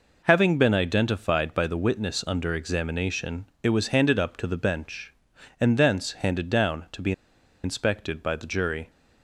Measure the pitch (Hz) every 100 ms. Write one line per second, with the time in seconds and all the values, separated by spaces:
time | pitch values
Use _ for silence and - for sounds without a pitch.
0 | _ _ - 170 190 151 123 98 87 104
1 | 117 101 - 82 78 92 85 85 104 107
2 | 98 - - 92 85 82 80 87 82 82
3 | 92 - 82 85 101 _ 117 110 107 135
4 | 143 117 87 - 90 87 101 82 78 -
5 | - _ _ _ - _ 120 117 147 95
6 | - - 95 87 87 113 98 80 - -
7 | 92 92 _ _ _ _ 92 - 110 101
8 | - 80 82 80 82 95 87 80 78 _
9 | _ _